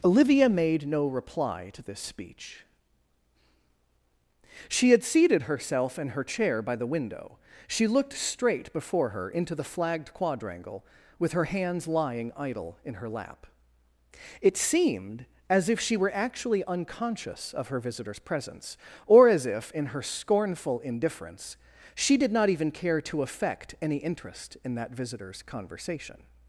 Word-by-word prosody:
Olivia 270 +7 +7
made 160 -6 +1
no 145 -1 0
reply 130 -3 -4
to - - -17
this - - -12
speech. - - -12 2.0
She 250 - +4
had 235 -2 +8
seated 325 +6 +5
herself 130 -3 -3
in 145 -4 -5
her 135 +1 -5
chair 210 - -1
by 120 +2 -3
the 120 +1 -4
window; 165 +7 -6 0.3
she 225 - +2
looked 275 +5 +1
straight 240 -2 -1
before 165 - -1
her 95 -3 -7
into 170 - -3
the 155 -3 -7
flagged 165 -3 -4
quadrangle, 110 - -6 0.3
with 165 -2 -1
her 175 -1 +2
hands 175 0 -3
lying 130 -8 -2
idle 125 -12 -8
in - - -10
her - - -10
lap. - - -11 0.9
It 390 - +4
seemed 130 - +1 0.2
as 190 0 +4
if 230 - +2
she 225 - +1
were 195 0 +1
actually 215 -2 -1
unconscious 185 +5 -6
of - - -6
her 130 -1 -4
visitor's 120 -4 -8
presence, - - -7 0.3
or 240 +3 +12
as 170 - +3
if, 110 - -5
in 150 -2 -4
her 140 0 -7
scornful 205 - -1
indifference, 130 +4 -6 0.4
she 280 -2 +5
did 270 -4 +2
not 220 -2 +4
even 160 -5 +1
care 165 -1 -1
to 155 -1 -4
affect 130 - -5
any 150 -2 -1
interest 160 +4 -9
in 125 -2 -5
that 115 +1 -7
visitor's 120 -7 -9
conversation. - - -10
160 Hz, 150 wpm, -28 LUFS, 130-210 Hz, 2.0 s, or